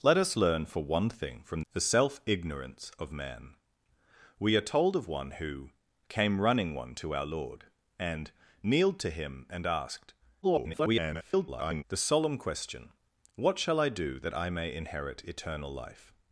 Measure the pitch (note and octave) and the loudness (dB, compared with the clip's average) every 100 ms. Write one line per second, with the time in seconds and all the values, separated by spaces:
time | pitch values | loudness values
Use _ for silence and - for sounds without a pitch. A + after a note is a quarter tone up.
0 | C3+ F3 F#3 A2+ F2+ D#2+ D2+ - D2 E2 | 8 6 4 6 6 6 0 -4 2 2
1 | G#2+ - C#2+ A#1+ - D#2+ D2+ F#2+ - A#2 | 2 0 -6 -8 -6 -6 -4 -2 2 4
2 | C#3 - - G2 E2+ C#2 B1+ B1+ - - | 2 0 -2 0 0 -6 -8 -12 -16 -10
3 | D2+ D2+ C2+ A#1 C2 D2 _ _ _ _ | -8 -6 -8 -10 -16 -20 _ _ _ _
4 | _ - - _ G#2 G#2+ G#2 D3 F3+ F#3+ | _ -20 -20 _ 4 4 4 2 4 2
5 | G#2 C#2+ C2+ - D#2 C#2 C2+ _ _ _ | -2 -6 -6 -6 -6 -6 -12 _ _ _
6 | _ - G#2 G2 G#2+ B2 F2 C#2+ B1 - | _ 0 2 4 4 2 0 -4 -8 -8
7 | D#2+ C#2+ D2 D#2+ C2 - - _ _ - | -4 -4 -2 -4 -6 -10 -20 _ _ -6
8 | F2+ D#2+ D2+ _ _ _ G2+ D3 F#3+ F3+ | -4 -4 -8 _ _ _ 2 4 4 2
9 | G2 D#2 D2 C2+ B1+ F2+ F2 D#2+ B1+ - | -6 -4 -8 -8 -10 -4 0 -2 -4 -12
10 | - _ _ _ F#3+ D#3+ - E2 B2 A2+ | -16 _ _ _ 2 2 0 -2 2 2
11 | D#2 D#2+ - F#3+ E3+ B1+ D2+ D#2 - F#2+ | 2 -4 0 -2 -2 -4 -2 -4 -4 -4
12 | - D3+ D#3 C#3 - - - B1 A1+ _ | 2 2 2 -2 -4 -6 -8 -12 -16 _
13 | _ _ _ - D3 F#3+ - D#3+ D3 G#2 | _ _ _ 0 0 0 0 2 2 0
14 | D2+ C2 E2+ C#2 F2 F2 E2 C#2+ D#2+ D#2 | -4 -2 -4 -2 -2 -2 -4 -6 -6 -6
15 | C#2 C2+ - D#2+ F2 D2+ C#2+ C2+ A#1+ - | -6 -8 -12 -10 -8 -6 -6 -8 -10 -16
16 | - _ _ | -20 _ _